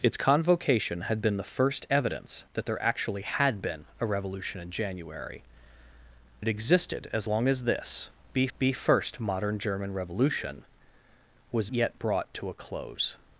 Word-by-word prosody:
Its 120 - +5
convocation 140 - +4
had 110 +4 -1
been 105 -1 +2
the 100 - -3
first 135 +6 0
evidence 140 -4 0
that - - -2
there - - -3
actually 100 -1 0
had 135 0 +1
been 80 -3 -5
a - - 0
revolution 95 -2 -3
in 85 0 -10
January; 90 -6 -6 1.0
it 110 - -7
existed 115 +12 +3
as 110 -1 -1
long 110 +3 +2
as 135 -2 +3
this, 120 - +2 0.2
the 130 0 +3
the 130 0 +3
first 125 - +2
modern 105 0 -1
German 100 -1 -2
Revolution, 95 +10 -1 0.9
was 110 -3 +1
yet 120 -2 0
brought - - -1
to - - -6
a - - -5
close. - - -4
110 Hz, 150 wpm, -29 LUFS, 95-130 Hz, 1.0 s, Its